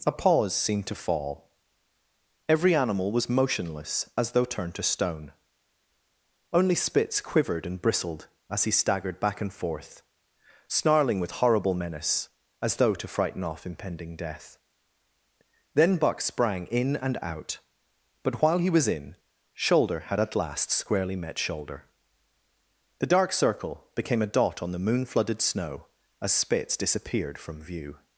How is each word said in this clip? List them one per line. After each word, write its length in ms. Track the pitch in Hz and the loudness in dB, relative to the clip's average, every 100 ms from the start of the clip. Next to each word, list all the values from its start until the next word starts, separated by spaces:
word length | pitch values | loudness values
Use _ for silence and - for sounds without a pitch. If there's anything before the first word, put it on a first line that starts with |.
A 80 | - | -2
pause 440 | - 190 156 104 | 0 2 4 2
seemed 320 | - - 104 98 | 0 0 -2 -2
to 80 | |
fall. 560 | 104 - 80 71 69 _ _ _ _ _ _ _ _ _ _ - | -6 -2 -2 -2 -8 _ _ _ _ _ _ _ _ _ _ 0
Every 240 | 156 180 | 2 4
animal 380 | 160 123 98 95 | 4 2 0 0
was 180 | 117 - | 0 2
motionless 800 | 123 131 - 85 76 73 - - - | 2 2 0 -4 -6 -4 -4 -2 -4
as 140 | 117 | 0
though 140 | 123 | 0
turned 280 | 123 - 87 | 0 -4 -6
to 80 | 92 | -2
stone. 480 | - - 92 80 76 _ _ _ _ _ _ _ _ _ _ _ _ | -2 0 -2 -2 -12 _ _ _ _ _ _ _ _ _ _ _ _
Only 220 | 175 185 | 2 2
Spitz 480 | 180 - 147 - - | 2 2 2 0 -4
quivered 460 | - - 143 85 90 | 0 0 2 -2 -4
and 140 | 90 | 0
bristled 460 | - - 87 80 - _ _ | 0 0 -2 -8 -12 _ _
as 140 | 104 | -2
he 80 | 113 | 2
staggered 480 | 127 120 95 92 87 | 4 4 0 -2 -2
back 220 | 104 - | -2 -2
and 120 | 101 | -6
forth, 480 | - 85 78 - - _ _ _ _ _ - _ | -4 -4 -4 -8 -20 _ _ _ _ _ -20 _
snarling 520 | - 160 156 135 98 | 0 4 4 4 2
with 120 | 87 | -2
horrible 440 | - 123 110 95 | 2 4 4 4
menace, 540 | 90 87 78 - - - _ _ _ | 0 -2 -4 -2 -2 -4 _ _ _
as 140 | 117 - | -2 2
though 180 | 120 | 2
to 120 | 95 101 | 2 -4
frighten 360 | - 92 - | -2 -2 -2
off 220 | 87 80 | -6 -6
impending 500 | 92 85 98 82 82 | -8 -8 -8 -8 -8
death. 420 | 82 82 76 - - _ _ _ _ _ _ _ _ _ _ _ | -8 -8 -8 -14 -20 _ _ _ _ _ _ _ _ _ _ _
Then 220 | 139 170 175 | 4 4 4
Buck 220 | 143 - | 2 0
sprang 460 | - - 117 92 87 | -4 0 0 0 -2
in 280 | 120 131 | -2 0
and 240 | 143 131 127 | 0 -2 -2
out; 380 | 85 80 - - _ _ _ _ _ _ | -4 -6 -8 -12 _ _ _ _ _ _
but 180 | 139 120 | -6 0
while 160 | 156 175 | 2 2
he 140 | 180 | 2
was 160 | 165 123 | 2 2
in, 280 | 80 76 90 _ _ _ | -2 -6 -16 _ _ _
shoulder 480 | - - 170 107 85 - | -6 4 4 4 -2 -2
had 140 | 101 | 0
at 180 | 107 104 | 0 0
last 340 | 78 73 - | -2 -4 -2
squarely 460 | - - 101 92 95 | -2 2 0 0 -4
met 220 | 82 - | -6 -4
shoulder. 480 | - 78 71 71 _ _ _ _ _ _ _ _ _ _ _ _ | -4 -6 -8 -12 _ _ _ _ _ _ _ _ _ _ _ _
The 160 | 135 | 4
dark 180 | 180 185 | 4 4
circle 560 | - 131 104 85 76 _ - | 2 2 2 -8 -10 _ -6
became 260 | - 117 | -2 0
a 40 | 104 | 2
dot 360 | 131 104 - | 2 0 0
on 80 | 90 | -6
the 140 | 90 | -2
moon 220 | 98 123 127 | 0 0 2
flooded 340 | 117 104 107 | 0 2 0
snow 460 | - 104 82 69 - _ _ _ | 0 0 -6 -8 -14 _ _ _
as 100 | 98 | 0
Spitz 460 | - - 101 - - | 0 2 -2 -2 -2
disappeared 600 | 98 101 - 113 73 71 | 0 -2 -2 -4 -4 -8
from 240 | - 78 | -12 -12
view. 380 | 78 87 71 73 _ | -10 -8 -8 -14 _